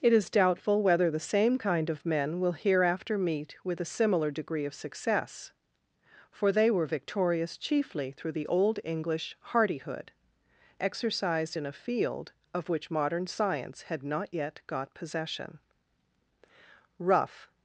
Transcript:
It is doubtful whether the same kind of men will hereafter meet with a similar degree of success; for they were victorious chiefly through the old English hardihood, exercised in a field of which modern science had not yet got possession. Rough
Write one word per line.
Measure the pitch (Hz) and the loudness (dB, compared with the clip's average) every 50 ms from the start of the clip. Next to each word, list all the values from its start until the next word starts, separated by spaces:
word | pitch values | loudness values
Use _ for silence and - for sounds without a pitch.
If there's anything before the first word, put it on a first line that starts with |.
It | - 240 226 | 6 6 6
is | 220 190 - | 6 4 4
doubtful | - 214 185 180 180 - - 220 208 208 | 4 4 4 4 4 0 0 0 2 4
whether | 202 190 175 170 180 170 | 6 4 6 6 4 2
the | 147 156 | 2 -2
same | - - - 202 214 240 254 247 | -4 0 2 4 4 4 2 2
kind | - 208 175 165 160 160 | 0 0 0 2 0 0
of | 156 147 _ | -2 -2 _
men | 165 160 147 143 147 170 180 | 0 0 2 0 0 0 0
will | 180 175 170 | 0 0 0
hereafter | - - 208 190 185 185 175 175 185 - - 220 202 | 0 2 2 4 4 4 2 2 -2 -4 -4 -2 0
meet | 185 175 160 147 147 - - - _ | 0 0 0 -2 -4 -10 -14 -10 _
with | 185 175 170 | -6 -4 -4
a | 170 | -4
similar | - - - 226 214 190 165 151 151 | -8 0 0 2 2 4 2 2 0
degree | 143 156 147 - 165 156 143 | -2 -4 -6 -4 -4 -2 -2
of | 143 - | -4 -6
success; | - - 143 - - - 226 214 165 - - - - - - _ _ _ _ _ _ _ _ _ _ _ _ - - - _ | -8 -12 -12 -12 -6 -2 0 0 0 -2 -4 -14 -18 -18 -20 _ _ _ _ _ _ _ _ _ _ _ _ -20 -20 -20 _
for | _ - 208 202 | _ 0 0 2
they | 185 208 220 233 | 4 4 4 4
were | 220 175 160 | 4 2 2
victorious | 143 165 139 _ - - 208 185 175 170 165 165 165 - | 0 -2 -6 _ -6 -2 0 2 2 2 0 -2 -4 -6
chiefly | - - - 294 294 277 - - 156 135 131 | -12 -2 0 0 0 0 0 -4 -4 -4 -4
through | 151 - - 160 | -6 -6 -6 -4
the | 147 151 151 | -4 -4 -2
old | - 170 180 196 214 220 214 - | 0 2 4 4 2 0 -2 -4
English | - 165 160 156 170 160 165 - - - _ | -4 -4 -4 -2 -2 -2 -4 -4 -10 -14 _
hardihood, | _ - - 233 220 185 160 139 - 147 131 - - - _ _ _ _ _ _ _ _ _ _ _ _ _ _ | _ 0 2 2 2 2 0 -6 -6 -8 -8 -8 -10 -16 _ _ _ _ _ _ _ _ _ _ _ _ _ _
exercised | - 196 - - - 226 214 - 208 180 165 160 160 160 - | -4 -4 -4 -2 -4 -4 -4 -2 -2 -2 -2 -2 -2 -4 -6
in | 165 147 | -8 -8
a | 143 | -8
field | 139 - - - 240 240 175 127 123 135 156 - _ _ _ _ | -10 -10 -8 -4 -2 0 0 0 -2 -6 -10 -14 _ _ _ _
of | - 180 160 - | -8 -8 -2 -2
which | 170 147 - - | -4 -4 -2 -4
modern | 165 156 147 147 170 175 185 | -2 0 0 0 0 -2 -4
science | 180 - - 214 196 165 139 123 107 - - - | -6 -2 -2 0 0 0 -2 -4 -8 -12 -16 -8
had | - 170 143 131 | -8 -8 -6 -4
not | 143 151 160 202 - - | -4 -4 -4 -4 -4 -6
yet | 165 143 151 _ - _ | -6 -6 -6 _ -14 _
got | - 160 131 135 - _ | -8 -6 -6 -6 -8 _
possession. | - 170 156 - 160 156 160 - - - - - 151 _ _ _ _ _ _ _ _ _ _ _ _ _ _ _ _ _ _ _ - - - - - _ _ _ _ | -14 -12 -6 -6 -6 -6 -6 -8 -10 -10 -14 -14 -20 _ _ _ _ _ _ _ _ _ _ _ _ _ _ _ _ _ _ _ -20 -20 -20 -20 -20 _ _ _ _
Rough | 175 180 190 156 127 - - - - _ _ _ | 2 4 4 4 4 0 -6 -20 -20 _ _ _